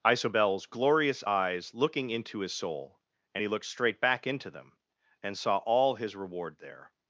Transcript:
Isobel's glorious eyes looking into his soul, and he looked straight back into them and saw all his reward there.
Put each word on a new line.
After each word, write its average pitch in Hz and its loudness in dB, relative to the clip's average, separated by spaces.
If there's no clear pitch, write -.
Isobel's 107 4
glorious 143 2
eyes 92 0
looking 131 0
into 113 -6
his 92 -4
soul, 73 -8
and 95 -2
he 104 0
looked 104 -2
straight 117 -6
back 123 0
into 131 -6
them 67 -20
and 101 -6
saw 101 0
all 123 2
his 104 -6
reward 87 -8
there. 69 -18